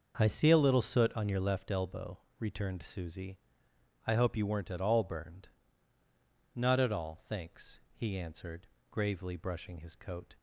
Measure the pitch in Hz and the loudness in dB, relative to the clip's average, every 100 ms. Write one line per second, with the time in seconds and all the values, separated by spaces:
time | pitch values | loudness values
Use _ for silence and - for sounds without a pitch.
0 | _ - 107 - 156 160 139 127 - 127 | _ 2 2 6 6 8 8 4 2 2
1 | 113 113 104 95 95 95 - 95 92 95 | 2 2 -2 0 0 -2 -2 -2 -2 -6
2 | 92 90 _ _ 110 - 101 92 - - | -10 -12 _ _ -6 -4 -4 -4 -8 -8
3 | 87 92 95 92 _ _ _ _ _ _ | -6 -6 -10 -12 _ _ _ _ _ _
4 | - 113 120 110 101 104 95 90 98 117 | -2 2 2 2 0 -2 -4 -2 2 2
5 | 90 82 80 90 - _ _ _ _ _ | 2 -6 -8 -16 -20 _ _ _ _ _
6 | _ _ _ _ _ 120 123 131 123 95 | _ _ _ _ _ -2 2 4 4 0
7 | 80 80 _ 104 82 - - - _ _ | -4 -10 _ -8 -8 -12 -16 -16 _ _
8 | 113 95 85 - 87 82 - _ _ - | -4 -2 -4 -8 -10 -10 -14 _ _ -2
9 | 104 90 90 87 92 85 - 85 82 - | 0 -2 -4 -4 -4 -6 -8 -12 -12 -12
10 | - 87 85 - | -8 -8 -10 -20